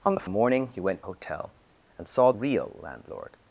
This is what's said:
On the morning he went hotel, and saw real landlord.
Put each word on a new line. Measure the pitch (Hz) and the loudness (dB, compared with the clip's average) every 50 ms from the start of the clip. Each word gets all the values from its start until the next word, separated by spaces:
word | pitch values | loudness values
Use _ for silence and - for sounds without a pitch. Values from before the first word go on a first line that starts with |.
| _ | _
On | 98 98 | 2 2
the | 92 - 92 | 2 -2 -4
morning | 95 104 117 123 127 131 131 123 123 | 0 2 4 4 4 2 0 -4 -6
he | 98 | -2
went | 90 95 92 85 - | -2 -2 -2 -2 -8
hotel, | 95 90 _ - - 76 - - - - _ _ _ _ _ _ _ _ - | -12 -12 _ -10 -10 -8 -8 -8 -12 -12 _ _ _ _ _ _ _ _ -14
and | 85 | -12
saw | - - - 127 127 | -2 4 6 6 6
real | 120 104 123 143 131 85 64 - - - | 6 4 0 0 0 0 0 -2 -10 -14
landlord. | - 80 64 58 - - - 50 - - - _ _ _ | -14 -14 -14 -14 -14 -12 -12 -12 -12 -14 -18 _ _ _